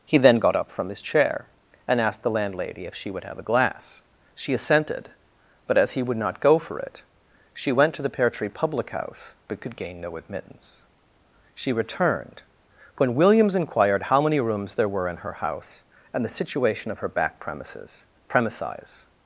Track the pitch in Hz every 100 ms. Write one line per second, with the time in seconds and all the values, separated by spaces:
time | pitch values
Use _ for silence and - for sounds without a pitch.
0 | _ 151 127 117 98 92 85 - 92 101
1 | - 151 135 - - _ _ _ - 123
2 | 110 - 120 107 101 92 87 87 87 -
3 | 107 92 - - - 120 120 - - -
4 | _ _ _ - - 123 - 156 151 -
5 | - _ _ _ _ _ - 104 101 135
6 | 123 113 104 - 143 160 - - - -
7 | _ _ _ _ _ - - 123 156 -
8 | 139 - 120 - 104 - 160 143 - 85
9 | - - - _ - 101 127 - 90 87
10 | 85 82 80 98 - - - - _ _
11 | _ _ _ _ _ - - 113 110 -
12 | 175 90 - - _ _ _ _ - -
13 | 131 120 185 220 208 185 165 117 101 98
14 | - 135 151 151 113 104 101 - 107 98
15 | 90 85 98 - 80 76 - - _ _
16 | _ 135 113 - 180 143 120 101 113 98
17 | 95 87 80 - - 73 - 52 - -
18 | - _ _ 131 113 - 65 - - -
19 | - _